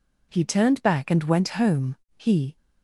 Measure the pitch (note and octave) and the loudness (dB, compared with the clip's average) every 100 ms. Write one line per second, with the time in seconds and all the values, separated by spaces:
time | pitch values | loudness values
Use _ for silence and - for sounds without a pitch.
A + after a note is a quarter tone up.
0 | _ _ _ F3 D#3 G3+ A#3 C4+ G#3+ D3+ | _ _ _ -4 -2 0 2 2 0 0
1 | C#3 E3+ D3+ E3 F#3 - A3+ D3 C3 C3+ | 0 -2 2 0 0 -2 0 0 -2 -8
2 | _ _ A#3 F#3 C3+ - _ _ | _ _ -2 0 -2 -10 _ _